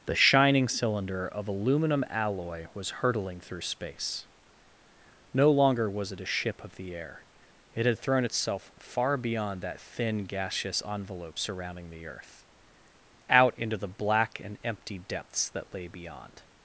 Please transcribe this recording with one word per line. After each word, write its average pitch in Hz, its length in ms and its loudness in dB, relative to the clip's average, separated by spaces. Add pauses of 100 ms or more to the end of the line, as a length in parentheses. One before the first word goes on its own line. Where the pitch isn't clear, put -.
The 104 80 0
shining 139 520 6
cylinder 95 640 -2
of 104 160 -6
aluminum 139 600 2
alloy 90 640 -2
was - 280 -8
hurtling 95 400 0
through 87 220 -10
space. - 640 -8 (1080)
No 139 160 6
longer 135 400 4
was 101 220 -4
it 90 80 -10
a 92 60 -8
ship - 380 -2
of 98 120 -14
the 92 180 -8
air; 82 300 -10 (500)
it 117 100 0
had 117 160 4
thrown 131 240 2
itself - 540 -2
far 131 400 0
beyond 107 440 -2
that 90 200 -6
thin 107 440 -2
gaseous 95 640 -4
envelope 95 520 -6
surrounding 90 540 -6
the 82 140 -12
earth; - 360 -14 (880)
out 127 280 8
into 110 200 -2
the 98 100 -4
black 107 560 0
and 101 220 -8
empty 104 340 -6
depths - 480 -6
that - 260 -8
lay 90 140 -8
beyond. 80 540 -14 (220)